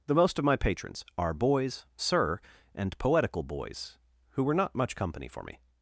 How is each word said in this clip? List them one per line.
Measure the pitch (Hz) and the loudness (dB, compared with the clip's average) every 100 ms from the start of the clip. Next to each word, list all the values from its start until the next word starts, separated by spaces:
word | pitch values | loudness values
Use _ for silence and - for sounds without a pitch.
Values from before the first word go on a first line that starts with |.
| - | 4
The | |
most | 147 180 - | 4 4 4
of | |
my | 143 | 2
patrons | 135 - 85 - - - - | 4 2 0 -6 -14 -10 -4
are | 85 | -2
boys, | 78 127 139 131 - - | 2 2 2 0 -6 -16
sir, | - - 180 85 90 - - _ | -8 0 2 2 -2 -8 -20 _
and | - 98 - | -6 -6 -2
poetical | 127 160 120 87 | 2 2 2 -4
boys, | 71 71 53 - - - _ _ _ | -6 -8 -8 -10 -14 -16 _ _ _
who | - | -2
were | 135 | 0
not | 160 196 | 0 0
much | 120 123 | -2 -4
company | - 92 73 64 | -2 -4 -4 -12
for | - | -12
me. | 50 50 _ _ | -14 -16 _ _